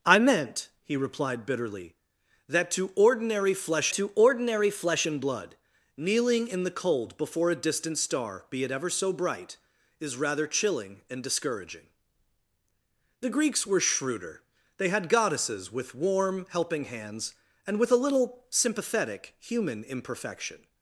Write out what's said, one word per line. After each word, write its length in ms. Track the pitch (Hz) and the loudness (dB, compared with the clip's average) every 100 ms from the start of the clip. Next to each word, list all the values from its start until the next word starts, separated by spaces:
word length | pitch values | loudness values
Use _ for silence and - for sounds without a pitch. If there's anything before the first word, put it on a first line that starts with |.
"I 120 | - 196 | 8 8
meant," 520 | 247 208 127 - - _ | 8 4 2 -6 -12 _
he 140 | - 143 | -6 -2
replied 500 | 131 - 135 123 107 | -2 -2 -2 -2 -4
bitterly, 480 | 120 117 101 85 _ _ _ _ _ - | -4 -4 -8 -12 _ _ _ _ _ -2
"that 240 | 160 180 | -2 0
to 220 | - 185 - | -2 -2 6
ordinary 580 | 214 240 226 214 196 | 6 6 0 2 2
flesh 380 | 190 - 156 135 | 0 0 0 0
to 200 | - 196 - | -2 -2 6
ordinary 540 | 233 240 240 220 208 | 6 6 -2 2 0
flesh 360 | 196 170 160 | 0 -2 0
and 160 | 165 147 | 0 -2
blood, 360 | 135 117 85 - _ _ _ | -2 -4 -8 -18 _ _ _
kneeling 520 | - 170 226 240 233 233 | -6 0 2 4 2 0
in 160 | 185 | -2
the 80 | 180 | -2
cold 460 | 175 185 139 107 - | -2 0 0 -2 -6
before 320 | 151 165 170 | -4 0 0
a 40 | |
distant 440 | 160 156 147 160 156 | 2 0 -2 -4 -4
star, 480 | - 147 113 92 - | -2 -2 -4 -8 -8
be 160 | 131 | -4
it 60 | 131 | -2
ever 180 | 135 175 | -2 -4
so 240 | - 190 | -2 -2
bright, 460 | 185 175 104 90 - _ _ _ _ | 0 -2 -4 -10 -18 _ _ _ _
is 160 | 151 120 | -10 -2
rather 300 | 147 147 151 | -2 0 -2
chilling 560 | - 214 147 98 98 _ | 0 0 -2 -6 -16 _
and 120 | 127 | -10
discouraging. 640 | 123 - 143 110 90 - _ _ _ _ _ _ _ _ _ _ _ _ _ _ | -4 -4 -2 -6 -8 -16 _ _ _ _ _ _ _ _ _ _ _ _ _ _
The 80 | 247 | -2
Greeks 380 | 277 302 - 202 | 2 2 0 2
were 140 | 190 | 2
shrewder. 640 | - - 131 110 87 76 _ _ _ - | 2 0 -2 -4 -8 -16 _ _ _ -4
They 100 | 190 | 0
had 220 | 208 170 | 0 2
goddesses 600 | 233 208 143 - 104 95 | 2 2 0 -4 -6 -6
with 240 | 117 - | -8 -8
warm, 520 | 123 180 190 190 190 180 | -4 0 2 0 -2 -4
helping 360 | 175 170 160 | -4 -2 -4
hands, 500 | 120 117 107 110 - - _ _ - | -6 -10 -10 -10 -10 -12 _ _ -6
and 120 | 208 | 0
with 120 | 233 | 4
a 120 | 247 | 4
little 440 | 277 269 240 - _ | 4 2 0 -4 _
sympathetic, 840 | - 233 214 - 226 127 98 - _ | 0 0 -2 -2 -2 -2 -6 -14 _
human 460 | - 233 180 110 | -4 -2 -2 -4
imperfection." 800 | 120 131 - 120 120 95 - 78 _ _ | -6 -8 -6 -8 -8 -10 -12 -12 _ _